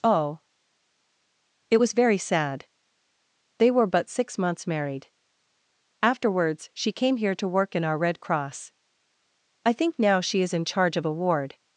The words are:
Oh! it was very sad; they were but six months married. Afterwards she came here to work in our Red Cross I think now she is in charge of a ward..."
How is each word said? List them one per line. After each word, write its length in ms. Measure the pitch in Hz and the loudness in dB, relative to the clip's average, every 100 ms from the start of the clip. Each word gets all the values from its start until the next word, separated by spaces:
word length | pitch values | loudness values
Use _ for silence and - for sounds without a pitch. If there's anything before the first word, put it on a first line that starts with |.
Oh! 360 | 233 185 147 156 _ _ _ _ _ _ _ _ _ _ _ _ _ | 2 0 -2 -8 _ _ _ _ _ _ _ _ _ _ _ _ _
it 60 | |
was 180 | 226 233 | 2 4
very 240 | - 240 196 | 2 2 2
sad; 480 | - 170 147 135 - _ _ _ _ _ _ _ _ _ | 0 -2 -2 -6 -12 _ _ _ _ _ _ _ _ _
they 100 | 233 | 4
were 160 | 247 | 4
but 240 | 214 175 - | 2 0 -2
six 300 | - 240 - | -6 -4 -2
months 280 | 180 170 - | -2 -2 -4
married. 420 | 156 143 135 - _ _ _ _ _ _ _ _ _ | -4 -4 -8 -12 _ _ _ _ _ _ _ _ _
Afterwards 720 | 220 254 220 185 160 160 - | 0 0 0 2 0 -2 -10
she 180 | - 220 | -6 -4
came 260 | - 254 254 | 0 -2 0
here 180 | 208 | -2
to 120 | 185 190 | -2 0
work 280 | 185 196 | 0 0
in 100 | 175 | -2
our 140 | 160 156 | -2 0
Red 200 | 170 170 | -2 -2
Cross 540 | - 160 139 - - _ _ _ _ _ _ _ _ _ | -4 -4 -4 -12 -20 _ _ _ _ _ _ _ _ _
I 100 | 233 | -2
think 260 | 233 330 - | 0 -2 2
now 220 | 208 190 | 2 2
she 200 | 180 190 | 2 -2
is 140 | 180 | 0
in 100 | 170 | -2
charge 320 | 165 - 180 160 | -2 0 0 0
of 80 | |
a 80 | 156 | -4
ward..." 440 | 156 180 156 139 - _ | -2 0 0 -4 -12 _